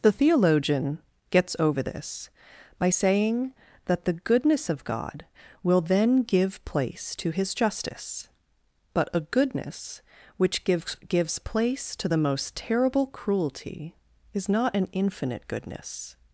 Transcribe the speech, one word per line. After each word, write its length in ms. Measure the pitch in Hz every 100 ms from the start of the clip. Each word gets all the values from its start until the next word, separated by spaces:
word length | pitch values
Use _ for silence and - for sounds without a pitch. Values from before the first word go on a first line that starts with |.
The 100 | 220
theologian 880 | - 294 320 180 151 143 143 139 160 _ _ _
gets 260 | 180 175 -
over 240 | 156 143
this, 480 | 113 - - - - _ - - - _
by 100 | 180
saying, 680 | 180 190 202 214 233 262 _ - _
that 200 | - 180
the 160 | - 170
goodness 480 | - 240 302 294 -
of 160 | 147
God 400 | - 113 - - - _ - -
will 180 | 175 180
then 420 | 165 190 226 262
give 420 | 233 185 190 -
place 500 | - 151 131 - -
to 160 | - 170
his 240 | 160 190
justice. 720 | - 220 - - - - - - _ _ _ _ _ _
But 160 | 175 -
a 60 | 170
goodness, 840 | 156 254 269 - - - - - _ - - -
which 280 | 185 -
gives 320 | - 175 - - -
gives 320 | 175 160 -
place 560 | - 220 240 269 -
to 140 | - -
the 100 | 160
most 380 | 147 139 -
terrible 500 | - - 233 254 277
cruelty, 880 | 262 - - 196 151 - - - 156 _ _ _ _
is 160 | 202 190
not 260 | 208 247
an 120 | 208 190
infinite 560 | 190 196 - 131 120 -
goodness. 720 | 110 - - - - - - _